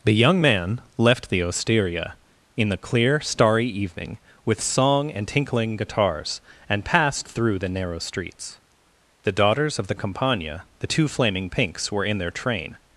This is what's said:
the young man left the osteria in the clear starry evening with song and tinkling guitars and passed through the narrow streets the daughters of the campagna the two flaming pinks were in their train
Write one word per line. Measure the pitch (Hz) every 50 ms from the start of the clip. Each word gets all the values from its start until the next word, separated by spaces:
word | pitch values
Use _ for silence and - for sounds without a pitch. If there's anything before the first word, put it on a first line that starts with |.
| _
the | - 107
young | 110 113 143 185 185
man | 160 143 110 95 85 90 113 127 - - _
left | - 113 117 127 - - -
the | 101 92
osteria | 87 87 87 - - - 113 113 98 90 85 82 80 - - _ _ _ _ _ _ _ _
in | - 107 104
the | 95
clear | - - - - 120 117 127 147 151
starry | - - - - 123 107 110 113 120
evening | 123 95 101 101 90 - - 90 - - - _ - - _ _
with | 110 110 -
song | - - - - 131 139 139 143 143 151
and | - 101 104
tinkling | - - 143 143 - - 117 113 113 110
guitars | 104 110 - - - 104 92 80 76 - - - - _ - - - - -
and | 104 202 -
passed | - - 175 156 143 135 - -
through | - - 123 117 113 101
the | 92 95
narrow | 92 92 95 92 87 85
streets | 82 - - - 98 87 82 - - - - - _ _ _ _ _ _ _ _ _ _ _ _ _ _
the | 107
daughters | 98 104 101 104 107 139 151 151 - -
of | 98
the | 95 104
campagna | - - 101 92 - 131 131 123 98 80 78 76 - - _ _ _
the | -
two | - - - 156
flaming | 143 - - 131 107 95 92 95 90
pinks | - - 127 82 - - - -
were | 104 101 95
in | 104 107 101
their | 87 87
train | - - - 127 113 92 76 - - - _ _ _